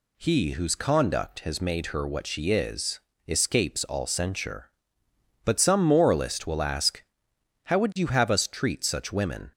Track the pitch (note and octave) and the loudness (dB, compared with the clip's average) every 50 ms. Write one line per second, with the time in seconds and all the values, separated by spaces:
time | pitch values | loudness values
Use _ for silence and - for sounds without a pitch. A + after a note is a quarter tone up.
0 | _ _ _ _ - E3+ E3+ C#3 F2+ D2 C2+ D2 F2 E2 - - - - C#3+ D#3+ | _ _ _ _ 0 2 2 2 2 0 -2 -4 -2 -4 -4 -4 0 2 2 2
1 | C#3 F#2 - A#1 - - _ - - D#2+ D2+ - F#2 F2 E2+ E2+ D#2+ - - D2+ | 2 2 0 -2 -2 -4 _ -8 -6 -6 -4 -2 -2 -2 -2 -2 -4 -4 -4 -4
2 | C#2+ C#2+ C#2+ C#2+ - - - - D2+ F2+ G#2+ G2 C2+ A1 G#1+ - - - - - | -4 -4 -4 -6 -6 -6 -6 -4 0 0 2 2 0 -2 -6 -6 -6 -6 -6 -8
3 | _ _ _ _ _ - D#2+ - - - - B2 F#2+ C#2+ - - - - C#2 C#2 | _ _ _ _ _ -2 0 0 0 2 2 2 2 0 -4 -8 -6 -4 -4 -4
4 | B1+ - - - F2 F#2 F#2+ - - - - - - _ _ _ _ _ _ _ | -4 -4 -2 -2 -2 -2 -4 -6 -6 -8 -10 -10 -14 _ _ _ _ _ _ _
5 | _ _ _ _ _ _ _ _ _ - A2 - - F3 F#3+ G3+ F3+ D#3 D3 D#3+ | _ _ _ _ _ _ _ _ _ -2 0 2 4 4 4 4 4 6 6 6
6 | F3 B2+ F2+ D2 C2 B1 - - - E2 D#2+ D#2 D#2 C#2+ C#2 C#2+ - - - - | 6 6 4 4 0 -4 -6 -6 -4 -4 -2 -2 -2 -2 -2 0 0 -2 -2 -2
7 | _ _ _ _ _ _ _ _ _ _ _ _ _ - F3 G3 A3+ G#3+ F#3+ F#3+ | _ _ _ _ _ _ _ _ _ _ _ _ _ 0 2 2 2 0 0 -2
8 | F3 B2+ B2 C3 A#2+ G#2 G#2+ - - - - - - A#2+ D2+ - - - - C#2+ | 0 2 4 2 4 4 2 0 0 -2 -4 -2 -2 -2 -2 -2 -4 -4 -4 -4
9 | - - - G2+ G2+ E2+ B1 G#1 G1+ - _ | -6 -4 -2 -2 -2 -2 -4 -8 -12 -14 _